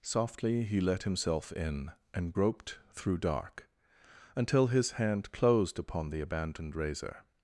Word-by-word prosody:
Softly 115 +1 0
he 105 -3 +1
let 95 +1 +1
himself 90 -5 -1
in 70 -4 -5 0.2
and 85 -2 -3
groped 100 +5 0
through 90 -3 -2
dark - - -3 0.7
until 130 +1 +5
his 125 0 +3
hand 105 -3 0
closed 115 -8 +4
upon 80 -3 -4
the 80 0 -4
abandoned 80 0 -5
razor. 75 -2 -5
95 Hz, 135 wpm, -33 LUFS, 80-115 Hz, 0.7 s, until